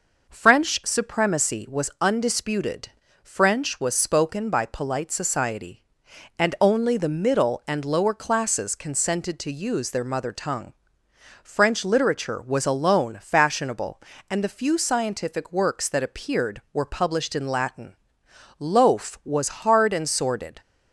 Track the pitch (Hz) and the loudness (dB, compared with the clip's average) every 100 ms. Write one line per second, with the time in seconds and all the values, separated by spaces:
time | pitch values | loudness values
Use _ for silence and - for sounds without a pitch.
0 | _ _ _ - 226 269 330 - - - | _ _ _ 4 6 6 4 -4 -2 -4
1 | 226 - 214 160 - 110 110 139 139 _ | -2 0 0 2 -2 -4 -4 -4 -4 _
2 | 185 226 233 - - 214 135 - - _ | 0 2 0 -2 -2 -2 -2 -6 -12 _
3 | _ _ - - 196 226 285 - 127 - | _ _ -16 2 4 4 -2 -2 -2 0
4 | - 156 160 208 220 139 113 - 139 135 | 2 2 2 -2 -2 -2 -2 -6 -4 -4
5 | 165 - - 147 123 107 87 98 _ _ | -4 -4 -2 -2 -2 -4 -10 -18 _ _
6 | _ - - - 170 - 196 220 233 240 | _ -20 -20 -2 -2 4 4 4 2 2
7 | 165 156 214 254 120 123 - 147 139 156 | 0 0 2 4 2 0 -4 -4 0 2
8 | 208 214 - 226 220 - 101 - 156 139 | 0 -2 -2 0 0 -2 -4 -6 -6 -4
9 | - 170 170 160 156 143 214 196 120 127 | -2 -2 -4 -8 -8 -6 -4 -4 -2 -4
10 | 123 131 123 - 151 127 98 _ _ _ | -2 -4 -4 -8 -6 -6 -8 _ _ _
11 | _ _ - - - - 214 226 185 240 | _ _ -20 -20 -8 2 2 2 0 2
12 | 254 - - 104 120 135 135 135 165 196 | 2 0 -4 -8 -2 -2 0 0 2 2
13 | 117 101 - 165 151 - 135 113 92 - | 2 -8 0 4 4 2 -6 -6 -8 -8
14 | - - _ 196 196 - 262 330 - 247 | -20 -20 _ -4 -4 -4 -2 0 0 -2
15 | 220 202 165 170 156 175 185 - - 143 | -2 -4 -6 -6 -4 0 0 -2 -4 -2
16 | 127 - - 240 120 104 _ 147 139 - | -4 -8 -4 -2 -2 -6 _ -4 -4 -2
17 | 175 160 - 156 135 131 127 - 107 _ | 0 0 -4 -4 -2 -2 -2 -6 -20 _
18 | _ _ _ - - _ 147 214 247 110 | _ _ _ -20 -20 _ 0 4 6 4
19 | - - - 147 143 - 220 220 220 185 | -4 -14 -4 -2 -2 -4 2 4 4 0
20 | 156 - 131 120 80 - _ _ _ | -2 -2 -2 -2 -6 -16 _ _ _